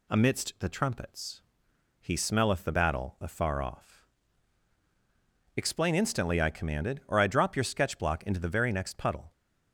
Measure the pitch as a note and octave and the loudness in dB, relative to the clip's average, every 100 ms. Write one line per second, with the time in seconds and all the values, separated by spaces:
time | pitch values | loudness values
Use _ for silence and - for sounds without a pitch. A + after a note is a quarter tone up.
0 | _ G#2+ B2 C3 - - F#2 - C3+ A#2+ | _ 4 4 2 -6 -6 -6 -2 -2 -2
1 | - - - - _ _ _ _ _ _ | -12 -12 -14 -14 _ _ _ _ _ _
2 | - E2 - G#2+ A2 F#2 - E2 E2+ C2+ | -4 -2 2 2 4 2 0 2 2 0
3 | B1+ - - - D#2+ C#2+ C2 - - - | -6 -10 -14 -2 -2 0 -4 -8 -20 -20
4 | _ _ _ _ _ _ _ _ _ _ | _ _ _ _ _ _ _ _ _ _
5 | _ _ _ _ _ - - - E3+ E3 | _ _ _ _ _ -6 -4 0 2 2
6 | A3+ - E2+ E2+ D#2+ - D#2+ D2+ F2+ C#3+ | 2 0 2 2 2 0 -4 -2 -4 -6
7 | - G#2 G2+ C3 F#3 C3+ B2 - C#3 - | 0 2 4 4 2 0 -4 -2 -2 0
8 | D#2+ D#2 - F#2 E2+ G#2+ B2 F#2+ F#2 - | -2 -2 -2 -2 0 0 0 -2 -6 -4
9 | B2 D#2 - _ _ _ _ | -4 -4 -12 _ _ _ _